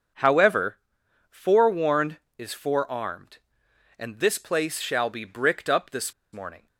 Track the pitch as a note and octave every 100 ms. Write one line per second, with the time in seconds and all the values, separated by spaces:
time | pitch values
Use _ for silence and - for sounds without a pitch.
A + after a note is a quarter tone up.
0 | _ - C3+ D3 G3+ B2+ F#2+ _ _ _
1 | _ _ _ - - G#3 A3+ F3 D#3 D3
2 | D3+ D#3 _ - A#2 - C#3+ C#3 C3+ B2
3 | G#2+ F2 G2+ - _ _ _ _ _ -
4 | A#2 A2 F#3 - - E3 D#3 - - B2+
5 | A#2 A2+ G#2 A2+ C#3 E3+ - C#3+ - B2+
6 | - _ _ G#2 F#2 E2 _